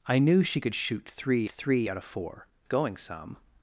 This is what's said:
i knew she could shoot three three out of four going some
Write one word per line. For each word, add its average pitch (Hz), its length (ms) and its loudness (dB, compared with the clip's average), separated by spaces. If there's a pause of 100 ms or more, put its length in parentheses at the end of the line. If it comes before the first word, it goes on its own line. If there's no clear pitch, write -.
i 131 120 4
knew 170 240 6
she - 180 0
could 117 140 -2
shoot - 340 -4
three 120 420 0
three 123 400 0
out 95 80 -6
of 92 80 -10
four - 420 -10 (160)
going 127 360 -2
some 82 400 -10 (240)